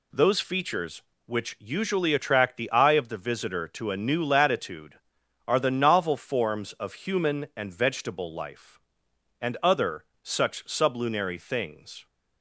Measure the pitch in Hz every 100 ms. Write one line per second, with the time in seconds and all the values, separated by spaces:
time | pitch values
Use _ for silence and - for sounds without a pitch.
0 | _ 131 170 202 - 185 180 101 85 -
1 | _ _ - 120 113 - 104 165 220 196
2 | 170 143 - 135 127 - 113 117 143 151
3 | 120 107 107 117 113 87 82 - 110 98
4 | 113 165 151 139 147 120 - 82 73 -
5 | _ _ _ _ - 127 131 131 143 180
6 | 165 135 - 131 110 107 98 - 101 -
7 | - 185 156 147 147 - 104 85 127 135
8 | - 92 87 80 76 69 - _ _ _
9 | _ _ _ _ 120 120 175 185 95 78
10 | _ _ - - 123 - - - 156 123
11 | 117 107 95 90 - 123 87 73 - -
12 | - _ _ _